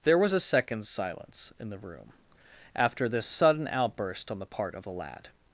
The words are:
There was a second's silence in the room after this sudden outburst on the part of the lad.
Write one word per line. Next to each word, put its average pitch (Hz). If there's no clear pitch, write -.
There 160
was 196
a 185
second's 117
silence -
in 117
the 101
room 85
after 123
this 113
sudden 156
outburst 110
on 104
the 95
part 95
of 95
the 98
lad. 78